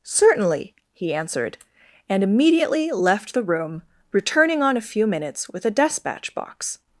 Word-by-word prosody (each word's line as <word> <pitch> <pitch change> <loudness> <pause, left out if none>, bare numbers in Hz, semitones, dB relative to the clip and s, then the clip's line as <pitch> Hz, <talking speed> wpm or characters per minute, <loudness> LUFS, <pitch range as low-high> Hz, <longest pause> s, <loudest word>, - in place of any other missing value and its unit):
"Certainly," 200 - +3 0.2
he 170 -4 -5
answered, 160 +2 -4 0.5
and 195 0 +1
immediately 305 +8 +3
left 190 - 0
the 250 - +1
room, 165 -3 -3 0.3
returning 310 +9 +3
on 270 -1 +3
a 230 -1 -5
few 215 -1 0
minutes 155 -9 -4
with 180 +2 -12
a 230 - +1
despatch 300 +7 -1
box. - - -7
210 Hz, 145 wpm, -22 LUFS, 175-285 Hz, 0.5 s, Certainly